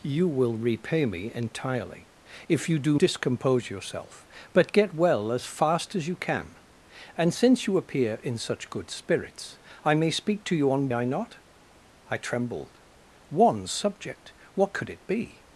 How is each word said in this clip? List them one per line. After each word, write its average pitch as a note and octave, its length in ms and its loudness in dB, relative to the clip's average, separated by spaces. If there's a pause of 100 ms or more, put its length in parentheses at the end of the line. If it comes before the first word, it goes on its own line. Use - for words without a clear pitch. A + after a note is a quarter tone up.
"You D#3+ 240 0
will B2+ 300 2
repay A#2+ 480 0
me G2+ 260 -4
entirely, A#2+ 760 -6 (400)
if - 180 2
you D#3+ 120 2
do D3 180 4
discompose C3 720 2
yourself, - 580 -12 (260)
but F3+ 200 4
get G3+ 200 4
well D3+ 380 2
as B2+ 140 -2
fast - 500 0
as D#3 120 -2
you F3 100 -4
can; - 380 -4 (640)
and E3+ 160 2
since B3 340 4
you F#3+ 100 2
appear B2+ 460 0
in A#2+ 140 -4
such - 320 -6
good - 220 -8
spirits, - 680 -4 (260)
I D3+ 100 6
may D#3+ 160 2
speak G#3 340 -2
to F#3 100 0
you C#3+ 160 4
on C#3 200 0
I A#2+ 140 0
not?" D#3+ 320 -4 (720)
I A2 80 -2
trembled. A2+ 640 -6 (500)
One D3 380 2
subject! - 680 -6 (200)
what G3 200 0
could - 160 -6
it - 180 -16
be? - 360 -6 (120)